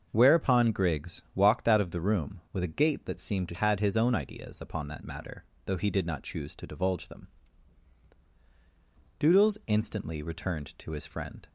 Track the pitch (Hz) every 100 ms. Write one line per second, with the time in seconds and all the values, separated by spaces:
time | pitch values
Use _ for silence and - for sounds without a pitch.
0 | _ 110 127 165 - 123 117 107 92 78
1 | 85 - _ 90 98 120 - 110 92 85
2 | 87 104 71 - _ 95 85 - 156 143
3 | - 85 - 98 90 85 107 101 104 104
4 | 120 107 65 - 50 - - 80 73 73
5 | - 71 - - _ _ - 92 104 95
6 | 85 73 - 82 71 - 85 78 92 92
7 | - - - _ _ _ _ _ _ _
8 | _ _ _ _ _ _ _ _ _ _
9 | _ _ 151 185 214 208 - 107 110 104
10 | - 78 78 80 92 80 73 - - 76
11 | - 80 71 - -